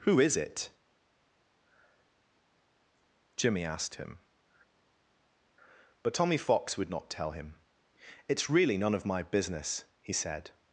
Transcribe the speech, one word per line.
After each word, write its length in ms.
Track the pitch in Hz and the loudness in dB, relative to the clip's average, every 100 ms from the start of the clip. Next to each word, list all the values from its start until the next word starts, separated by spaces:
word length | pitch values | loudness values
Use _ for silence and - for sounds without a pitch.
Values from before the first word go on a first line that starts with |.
"Who 180 | - 160 | 6 6
is 160 | 151 | 6
it?" 360 | 80 73 - - _ _ _ _ _ _ _ _ _ _ _ _ _ _ _ _ _ _ _ _ _ _ _ _ _ _ - | 2 -2 -8 -10 _ _ _ _ _ _ _ _ _ _ _ _ _ _ _ _ _ _ _ _ _ _ _ _ _ _ 0
Jimmy 260 | 120 95 | 0 0
asked 320 | 85 78 - | -2 -4 -8
him. 240 | - - - _ _ _ _ _ _ _ _ _ _ _ _ _ _ - - - _ | -8 -14 -14 _ _ _ _ _ _ _ _ _ _ _ _ _ _ -20 -20 -20 _
But 100 | 117 | -4
Tommy 240 | - 175 160 | 0 2 2
Fox 400 | - 113 - - | 4 2 2 -4
would 120 | 85 | -4
not 200 | 87 - | -4 -8
tell 220 | - 78 | -6 -6
him. 260 | 78 78 80 _ _ _ _ - - - | -6 -12 -16 _ _ _ _ -20 -18 -4
"It's 260 | 143 - | -2 2
really 220 | 156 165 98 | 4 4 4
none 180 | 104 | 2
of 100 | 101 | 2
my 180 | 98 92 | 0 -2
business," 600 | 85 101 92 82 76 - - _ | 2 0 0 -4 -6 -8 -10 _
he 120 | - | -6
said. 400 | 95 85 78 - _ _ | -4 -4 -8 -10 _ _